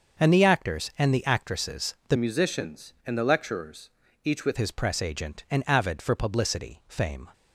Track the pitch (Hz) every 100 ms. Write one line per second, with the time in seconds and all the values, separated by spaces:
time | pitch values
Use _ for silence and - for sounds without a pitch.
0 | _ _ 156 180 196 180 - 78 - -
1 | 143 131 - 120 - 90 - - - -
2 | _ 127 117 120 180 - 85 76 - _
3 | - 117 120 156 - 101 78 76 - _
4 | _ _ 151 147 - - 104 - 107 -
5 | 85 76 78 - - 139 143 139 95 82
6 | - 120 110 110 107 - 113 - _ -
7 | 90 67 - _ _